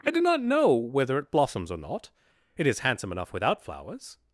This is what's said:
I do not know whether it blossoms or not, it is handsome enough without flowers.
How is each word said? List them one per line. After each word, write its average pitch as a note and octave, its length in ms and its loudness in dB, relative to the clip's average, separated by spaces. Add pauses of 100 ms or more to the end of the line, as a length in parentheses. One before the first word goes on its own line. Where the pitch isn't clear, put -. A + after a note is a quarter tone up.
I D4+ 60 2
do E4 100 2
not E4+ 220 2
know B3 320 4
whether B2+ 440 0
it C#3+ 120 -6
blossoms A2 400 0
or F2 80 -6
not, C3 320 -8 (460)
it D#3+ 100 -2
is A#2+ 140 2
handsome A#2 320 -2
enough F2 200 -8
without A2 320 -2
flowers. D#2 540 -14 (160)